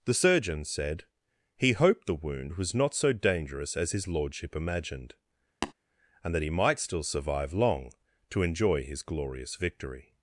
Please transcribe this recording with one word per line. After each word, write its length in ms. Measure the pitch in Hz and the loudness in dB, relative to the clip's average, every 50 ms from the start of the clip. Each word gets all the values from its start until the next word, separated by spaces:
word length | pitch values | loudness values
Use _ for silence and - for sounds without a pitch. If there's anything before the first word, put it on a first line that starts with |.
| _ | _
The 100 | 123 123 | 2 2
Surgeon 500 | - - 180 180 165 107 92 78 78 73 | 4 6 6 6 4 2 0 -4 -4 -4
said, 380 | - - - 73 73 80 90 - _ _ _ _ _ _ _ _ _ _ | -6 -4 -4 -2 -2 -4 -6 -8 _ _ _ _ _ _ _ _ _ _
"he 160 | - 131 131 117 | 2 2 4 6
hoped 340 | - 156 185 - - _ | 6 6 6 6 4 _
the 200 | - 87 71 78 | -4 -4 -2 -2
wound 260 | 76 71 67 65 71 | -6 -6 -4 -6 -8
was 200 | 82 92 95 - | -4 -4 -4 -2
not 220 | - 123 139 147 - | 2 2 0 2 0
so 180 | - - 143 | 2 2 2
dangerous 640 | 127 101 - 101 92 85 78 67 69 69 73 73 - | 2 4 2 2 2 2 -2 -4 -6 -6 -6 -4 -2
as 140 | - 87 82 | -2 -2 0
His 160 | - 101 - | -2 -4 -4
LORDSHIP 480 | 92 85 78 73 73 - - - 76 - | -2 -2 0 -2 -2 -4 -8 -10 -6 -6
imagined, 640 | 80 80 82 87 87 82 - - 65 62 60 - _ _ _ _ _ _ _ _ _ - - _ _ _ _ _ _ _ _ _ _ - | -4 -4 -2 -2 -4 -4 -6 -10 -10 -12 -14 -18 _ _ _ _ _ _ _ _ _ -6 -6 _ _ _ _ _ _ _ _ _ _ -6
and 100 | 85 85 | -2 0
that 80 | 80 78 | 0 0
he 60 | 78 | 0
might 320 | 80 87 101 143 151 - | 0 2 2 2 2 0
still 220 | - - 95 82 73 | -4 -4 -4 -4 -4
survive 500 | - - 76 71 76 71 71 71 71 85 | -2 -4 -4 -2 0 -2 -2 -2 -2 0
long 400 | 98 120 120 87 67 65 58 - _ _ _ _ _ _ _ | 2 2 2 2 0 -4 -12 -18 _ _ _ _ _ _ _
to 100 | - 101 | -2 0
enjoy 400 | 90 87 82 82 110 101 82 71 | 0 0 2 2 4 4 4 2
his 220 | 62 67 73 69 - | 0 -4 -10 -10 -6
glorious 500 | - 85 76 69 67 65 65 65 - - | -6 -4 -4 -4 -4 -6 -8 -10 -10 -6
victory." 560 | - 90 85 - _ - 67 65 65 - _ _ _ | -4 -4 -4 -4 _ -12 -10 -10 -12 -16 _ _ _